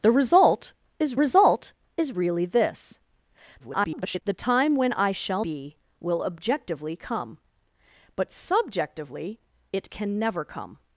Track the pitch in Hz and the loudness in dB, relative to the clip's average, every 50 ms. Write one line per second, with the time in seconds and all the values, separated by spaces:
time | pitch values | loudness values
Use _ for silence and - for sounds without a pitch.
0 | - 214 226 269 269 226 - 254 262 165 170 - - - _ _ _ _ _ _ | 4 6 4 4 4 6 6 8 8 6 4 2 -6 -16 _ _ _ _ _ _
1 | 311 277 247 247 294 269 - 370 415 214 180 - - - _ _ _ _ _ - | -4 -2 2 2 2 4 6 6 6 6 4 2 -4 -18 _ _ _ _ _ -4
2 | 330 277 214 180 180 175 175 170 175 175 180 240 208 117 160 - - - - - | -4 -2 -2 -2 -2 0 0 0 -2 2 2 2 2 2 0 -6 -8 -8 -10 -14
3 | _ _ _ _ _ _ _ _ - - - - 127 117 139 - 202 165 156 285 | _ _ _ _ _ _ _ _ -20 -20 -20 -20 -14 -6 -2 -2 -2 -2 -4 -6
4 | 180 - - 175 _ 202 185 - - 240 240 247 277 311 302 262 254 254 - - | -8 -6 -6 -6 _ -4 -6 -2 0 0 2 2 4 2 2 2 2 0 2 0
5 | 202 196 196 - - - - 196 220 170 156 143 135 147 _ _ _ _ _ _ | 0 0 0 -4 -4 -4 -2 -2 -2 -4 -6 -8 -10 -14 _ _ _ _ _ _
6 | - 175 170 165 - 185 175 156 - 214 269 302 _ - 165 143 151 156 165 - | -4 -2 -2 0 -2 -4 -6 -4 -2 -2 -2 -2 _ -8 -8 -6 -6 -8 -8 -10
7 | - - 233 196 123 110 - _ _ _ _ _ _ _ _ _ _ _ _ _ | -8 -6 -6 -6 -6 -8 -12 _ _ _ _ _ _ _ _ _ _ _ _ _
8 | _ _ _ - - _ - - - - 349 440 440 285 - 185 151 - _ 160 | _ _ _ -6 -6 _ -6 -12 -4 0 0 0 0 0 -2 -4 -4 -4 _ -12
9 | 151 143 127 147 151 190 226 _ _ _ _ _ _ _ - 196 - - - - | -12 -10 -10 -8 -8 -8 -10 _ _ _ _ _ _ _ -6 -6 -6 -6 -10 -6
10 | 208 202 202 208 220 226 185 175 147 - - 151 98 90 139 - _ _ _ | -4 -4 -2 -2 -2 -2 -2 -4 -6 -6 -8 -10 -10 -10 -14 -20 _ _ _